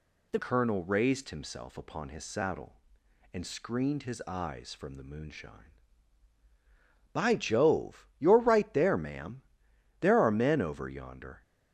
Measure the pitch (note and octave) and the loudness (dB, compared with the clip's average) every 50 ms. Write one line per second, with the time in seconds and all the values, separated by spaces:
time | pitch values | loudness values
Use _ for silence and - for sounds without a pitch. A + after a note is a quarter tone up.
0 | _ _ _ _ _ _ - A2 - - B2 B2 B2 A#2 G#2 F#2+ E2+ F2+ G2+ G2+ | _ _ _ _ _ _ -6 -6 -2 0 0 2 2 2 0 -2 0 0 2 2
1 | A#2 C3 C3+ C3 - - - D2+ C#2+ - - B1+ A#1+ B1+ - - - - - D#2 | 4 2 0 -2 -4 -12 -12 -12 -12 -12 -12 -12 -14 -12 -14 -14 -14 -10 -10 -10
2 | D2+ C2+ - D#2+ - - - G#2+ G2 F#2+ E2+ - - - _ _ _ _ - _ | -10 -10 -12 -14 -14 -8 -4 -4 -4 -4 -4 -8 -12 -16 _ _ _ _ -20 _
3 | _ _ _ _ _ _ - F#2 F2 - - - - - A#2 B2 C3 C#3 D3 C#3+ | _ _ _ _ _ _ -10 -10 -8 -8 -12 -12 -8 -4 -2 0 0 0 0 -2
4 | - B2 A#2+ - - - F#2 F2+ F2 D#2+ C2+ B1 B1+ - - _ - C#2+ C2+ C2+ | -6 -8 -8 -8 -8 -8 -6 -4 -4 -6 -6 -10 -14 -16 -14 _ -12 -12 -12 -12
5 | C2 C2+ C#2+ D2+ D#2 D2+ C#2+ - - - - - - - _ _ _ _ _ _ | -14 -12 -12 -12 -12 -12 -14 -16 -18 -18 -20 -20 -20 -20 _ _ _ _ _ _
6 | _ _ _ _ _ _ _ _ _ _ _ _ _ _ _ _ _ _ _ _ | _ _ _ _ _ _ _ _ _ _ _ _ _ _ _ _ _ _ _ _
7 | _ _ _ D3 F#3 A#3+ A3+ - - - G#2+ A2+ D3 D#3+ B2 C#2+ A#1 G1+ - - | _ _ _ 0 2 2 2 2 2 2 4 6 6 6 6 4 0 -6 -14 -18
8 | - _ _ _ C3+ E3+ G#3+ A#3+ A#3 A#3+ A3+ G#3+ G#3 - - - - G3 E3+ F#2 | -20 _ _ _ 6 6 6 8 8 6 4 4 2 2 2 2 2 4 2 0
9 | D2+ D2 D2 C2+ D2 F2+ A#2+ C3+ _ _ _ _ _ _ _ _ _ _ _ _ | -2 -6 -8 -10 -10 -12 -12 -14 _ _ _ _ _ _ _ _ _ _ _ _
10 | - F3+ A3+ A#3+ E3 A2+ G#2+ G#2+ A#2+ C#3 D#3+ D3 F#2 D#2 C#2+ C2+ C2 C2 C2+ C2+ | 2 4 6 6 6 4 4 4 4 4 4 2 0 -2 -4 -6 -8 -8 -8 -10
11 | B1+ B1+ B1+ C2 C2 C2 B1+ - _ _ _ _ _ _ | -12 -14 -14 -16 -16 -18 -18 -20 _ _ _ _ _ _